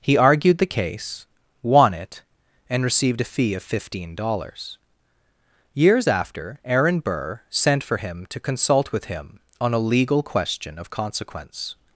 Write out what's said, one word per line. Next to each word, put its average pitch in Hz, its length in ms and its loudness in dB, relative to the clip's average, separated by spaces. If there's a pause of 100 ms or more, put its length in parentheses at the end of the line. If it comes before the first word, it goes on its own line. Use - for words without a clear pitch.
He 139 160 4
argued 151 400 6
the 196 80 2
case, - 600 -6 (340)
won 123 320 6
it, 85 300 -12 (460)
and 127 140 -2
received 123 380 0
a 120 40 0
fee 113 280 0
of 92 100 -6
fifteen 87 520 -8
dollars. 107 600 -6 (960)
Years 196 340 4
after, 92 580 -4
Aaron 143 340 2
Burr 82 500 -6
sent 143 340 0
for 113 140 -2
him 90 320 -8
to - 100 -10
consult 135 520 0
with 107 140 -4
him 78 340 -10 (220)
on 120 120 0
a 117 60 2
legal 127 440 2
question - 560 -4
of 87 100 -12
consequence. - 840 -8 (200)